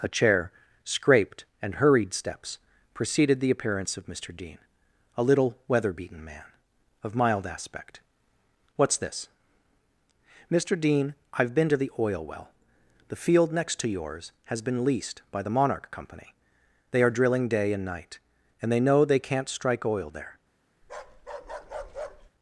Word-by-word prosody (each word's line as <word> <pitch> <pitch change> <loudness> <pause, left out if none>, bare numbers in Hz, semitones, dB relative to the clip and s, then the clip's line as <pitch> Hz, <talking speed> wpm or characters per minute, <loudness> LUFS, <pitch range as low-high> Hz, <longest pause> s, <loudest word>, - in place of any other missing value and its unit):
A - - -2
chair - - +3 0.3
scraped - - +3 0.2
and 100 -2 -6
hurried 125 -8 +5
steps - - -6 0.4
preceded 140 -4 +2
the 130 -1 +2
appearance 100 -7 -3
of - - -14
Mister - - -11
Dean, - - -14 0.6
a 120 - 0
little 130 -1 +3
weather 115 -6 +1
beaten 85 -3 -14
man, 75 0 -16 0.6
of 110 - -8
mild 115 -5 +1
aspect. 85 -3 -12 0.8
"What's - - +4
this?" - - -8 1.2
"Mister 175 +3 +1
Dean, 150 -4 +1 0.2
I've 125 -2 0
been 160 +2 +3
to 145 - +4
the 135 -1 -3
oil 100 -8 -2
well. - - -14 0.6
The - - -8
field 170 -1 +3
next 170 -1 -2
to 120 - -2
yours 85 -4 -8
has 115 -2 -6
been 125 0 -2
leased 130 -7 -2
by 100 0 -6
the 105 +3 -4
Monarch 135 0 +1
Company. - - -16 0.6
They 125 -1 +3
are 120 - +5
drilling 125 +1 +2
day 105 -3 0
and 100 -2 -4
night, 90 -2 -10 0.4
and 110 - -3
they 120 - +3
know 140 +4 +6
they 140 -2 +3
can't 135 0 -4
strike 125 -2 -2
oil 95 -7 -2
there. - - -15
120 Hz, 150 wpm, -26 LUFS, 100-140 Hz, 1.2 s, know